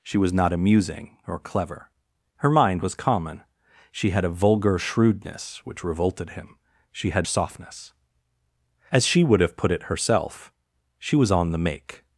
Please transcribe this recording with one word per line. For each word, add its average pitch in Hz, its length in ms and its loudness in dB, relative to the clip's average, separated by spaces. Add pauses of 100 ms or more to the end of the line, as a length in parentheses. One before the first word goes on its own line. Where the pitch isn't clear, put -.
She - 140 -4
was 92 160 2
not 90 200 2
amusing 95 640 0 (100)
or - 120 -8
clever, - 500 -8 (480)
her 143 120 0
mind 113 320 2
was 92 140 -4
common; 82 480 -2 (500)
she 104 200 -2
had 92 120 0
a 87 60 0
vulgar 101 480 2
shrewdness - 880 -2
which - 180 -14
revolted 85 460 -2
him, - 260 -16 (340)
she - 200 -6
had 85 180 0
softness. - 680 -6 (1000)
As 170 140 4
she 175 180 4
would 110 180 6
have 85 160 2
put 92 140 0
it 85 120 -2
herself, - 680 -2 (460)
she - 180 -4
was 123 160 4
on 87 200 2
the 82 80 -2
make. 80 440 -6 (140)